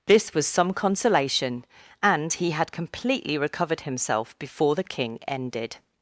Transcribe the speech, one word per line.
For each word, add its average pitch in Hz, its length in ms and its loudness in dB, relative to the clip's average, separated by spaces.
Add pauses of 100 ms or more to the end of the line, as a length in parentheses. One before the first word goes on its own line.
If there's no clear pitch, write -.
This 214 260 6
was 151 140 2
some 185 260 2
consolation, 143 880 2 (380)
and 165 320 2
he 170 200 -2
had 160 200 -2
completely 170 680 -4
recovered 151 440 -2
himself 123 580 -4
before 147 380 0
the 185 80 -2
king 120 420 -6
ended. 123 520 -6 (240)